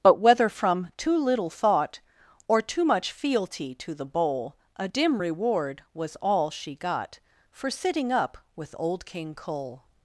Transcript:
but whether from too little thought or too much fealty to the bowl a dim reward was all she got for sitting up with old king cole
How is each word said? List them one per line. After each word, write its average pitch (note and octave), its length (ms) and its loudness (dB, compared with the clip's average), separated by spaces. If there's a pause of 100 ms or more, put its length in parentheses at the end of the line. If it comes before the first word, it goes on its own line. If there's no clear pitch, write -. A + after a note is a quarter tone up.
but F#3 160 8
whether A#3 300 6
from F3+ 480 0
too E4 200 0
little B3+ 320 0
thought F3 500 2 (480)
or A3 140 4
too - 220 -2
much A3+ 280 2
fealty F#3 640 -4
to - 180 -10
the D3 120 -8
bowl C#3 500 -2 (220)
a F#3+ 100 -4
dim C4 360 0
reward E3+ 640 -2 (100)
was D#3+ 280 -8
all F#3 300 2
she - 240 -10
got D3+ 440 -6 (320)
for - 200 -6
sitting C#4+ 400 -2
up G3 260 0 (180)
with D3+ 200 -12
old F3 300 -4
king D#3 280 -10
cole C3+ 520 -8 (180)